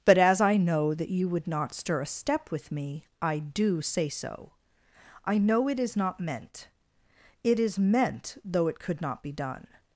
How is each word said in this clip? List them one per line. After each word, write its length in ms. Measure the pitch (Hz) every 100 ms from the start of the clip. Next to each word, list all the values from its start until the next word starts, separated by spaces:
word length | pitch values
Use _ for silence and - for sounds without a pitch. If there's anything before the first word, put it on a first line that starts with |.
But 120 | - 185
as 240 | 185 190
I 160 | 202 208
know 360 | 170 156 151
that 160 | 156 160
you 200 | 185 185
would 180 | 175 160
not 280 | 151 147
stir 260 | - - 151
a 40 |
step 460 | 147 - - 311 -
with 200 | 151 -
me, 340 | 147 143 147 _ _
I 180 | 160 151
do 420 | 147 202 214 170
say 280 | - - 151
so." 440 | - - - - _ _ _ _ - - -
"I 120 | - 208
know 300 | 202 226 269
it 120 | 262
is 160 | 247
not 240 | 208 190 -
meant." 480 | 170 123 - - - _ _ _ _ _ - _
"It 160 | 233 226
is 180 | 226 196
meant, 600 | 196 233 247 120 - -
though 240 | 196 175 165
it 120 | -
could 220 | - 156
not 200 | 151 113
be 100 | 147
done. 360 | 147 135 - - - _